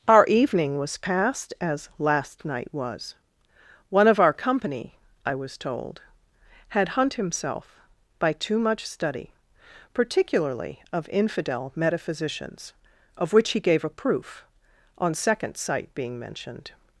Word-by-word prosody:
Our 220 -2 +11
evening 185 - +3
was 145 +2 -4
passed 195 +8 0
as 155 -4 -3
last 150 -2 0
night 135 -6 -5
was. 125 -5 -7 0.7
One 200 +3 +7
of 220 -2 +7
our 155 - +8
company, 215 - -3 0.3
I - - 0
was 135 0 -8
told, - - -7 0.7
had 200 -4 +2
hunt 265 +1 +2
himself 190 -9 -4 0.4
by 165 -2 +2
too 215 +8 -1
much 220 -1 0
study, - - -5 0.6
particularly 240 - 0
of 170 -3 -4
infidel 180 - -1
metaphysicians, 160 -1 -3 0.4
of 175 -2 -3
which 220 +1 +6
he 225 - 0
gave 165 -6 +3
a 155 - -2
proof, 155 - -3 0.5
on 175 -2 0
second 220 +7 0
sight - - -4
being 125 -3 -6
mentioned. 120 - -12
170 Hz, 130 wpm, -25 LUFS, 150-220 Hz, 0.7 s, Our